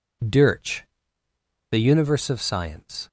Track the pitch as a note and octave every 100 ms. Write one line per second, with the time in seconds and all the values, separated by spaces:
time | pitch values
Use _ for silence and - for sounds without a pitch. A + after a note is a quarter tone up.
0 | _ _ A2+ C3 C3+ - - - _ _
1 | _ _ _ _ _ _ _ A2+ A#2 D#3
2 | D3 C#3+ - B2 - F#2+ E2 D#2 _ -
3 | -